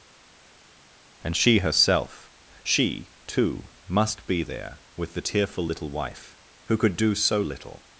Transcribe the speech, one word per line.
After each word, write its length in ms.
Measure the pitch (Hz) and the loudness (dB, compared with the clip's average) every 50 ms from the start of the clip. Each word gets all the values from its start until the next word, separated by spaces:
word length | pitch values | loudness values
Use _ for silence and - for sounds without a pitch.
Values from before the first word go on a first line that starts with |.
| _ - - - - - - - - - - - - - - - - - - - - - - - - | _ -20 -20 -20 -20 -20 -20 -20 -20 -20 -20 -20 -20 -20 -20 -20 -20 -20 -20 -20 -20 -20 -20 -8 -6
And 120 | 82 82 | -4 -2
she 240 | - - 123 113 101 | 2 4 6 4 4
herself, 720 | 90 80 76 - - - 92 80 57 - - - - - - - - - - - - | 4 2 2 4 4 4 4 2 2 -2 -12 -20 -20 -20 -20 -20 -20 -20 -20 -10 -4
she, 480 | - - - 131 95 60 50 - - - - - | -2 0 2 2 0 0 -4 -10 -14 -20 -20 -16
too, 380 | - - 127 117 87 65 - - - - - - | -4 0 2 2 2 0 -4 -10 -14 -20 -20 -8
must 380 | - 92 101 110 107 - - - | 0 2 2 2 2 -2 -8 -2
be 160 | - - 87 | -2 0 0
there 380 | 78 73 65 55 50 50 64 - - - - | 0 -2 -6 -8 -10 -10 -14 -16 -20 -16 -6
with 180 | - 85 - - | -6 -6 -4 -4
the 80 | 87 | -6
tearful 460 | - - - 104 101 95 - - 87 | -6 0 0 0 0 0 -2 -4 -2
little 260 | 80 80 - 82 73 | -2 -2 -4 -6 -6
wife, 460 | 71 73 71 62 - - - - - - - - - - - | -4 -6 -6 -6 -8 -14 -20 -20 -20 -20 -20 -20 -20 -20 -2
who 120 | - 113 110 | -2 0 2
could 180 | - 107 87 | 2 2 2
do 180 | 87 110 110 101 | 2 2 2 2
so 260 | - - - 104 104 | 2 0 0 0 0
little. 460 | 101 73 67 - - - 50 - - - - | 0 -2 -4 -8 -10 -14 -16 -16 -20 -20 -20